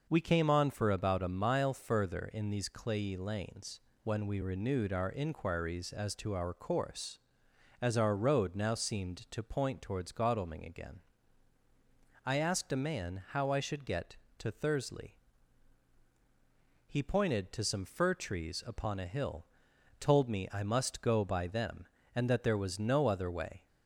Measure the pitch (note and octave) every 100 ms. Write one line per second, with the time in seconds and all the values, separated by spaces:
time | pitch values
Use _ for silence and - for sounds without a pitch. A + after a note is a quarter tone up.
0 | _ E3 - E3 D#3 D3 C#3+ - A2 F#2+
1 | F#2+ F#2+ F2+ F#2 A2 C3+ C#3 B2+ - A2
2 | F#2+ F2 F2+ G#2+ G#2 G2+ F#2+ - A#2+ G#2+
3 | G2+ F#2 F#2+ G#2+ - - - - _ _
4 | A2 G#2+ G2+ G2+ F#2 F#2 A2 C#3 G2+ F#2
5 | F#2+ - D3+ D3 G2 E2+ E2 F2 F2+ -
6 | G#2 - A2 F#2+ F2 F2 - F3 - -
7 | - - _ _ _ _ - - B2 A2+
8 | G#2+ G2+ B2 D3 F#2 F#2 G#2+ A#2 - G#2
9 | F#2 F2 - - A2 - C3+ F#2 - F#2+
10 | F2 - A#2 A2+ F2 D#2+ E2+ E2+ E2 F#2
11 | _ _ _ _ _ _ _ _ _ _
12 | _ - B2+ C#3 D#3+ F3+ - C3 D3 C#3
13 | F2 F#2 - C#3+ C3+ C#3 C#3 D3 C3+ F2
14 | - - - _ A#2 - D3+ D3 - -
15 | - - _ _ _ _ - _ _ _
16 | _ _ _ _ _ _ _ _ _ D3
17 | - G3 G3 A2 F#2 - G#2 G2+ F#2 -
18 | F3+ F3+ - F#2 D#2+ D#2+ - - A2 G2
19 | F2+ B2 A2+ D2+ - _ _ _ _ -
20 | - C#3+ B2 G2+ F#2 G2+ G2+ A#2+ - -
21 | A#2+ A2 G2 F#2 F2 A2 A2+ E2 F2 _
22 | _ B2 B2 B2 A#2 G#2 G2 F2 G#2+ C#3
23 | C3 F#2 F2+ E2+ - - _ _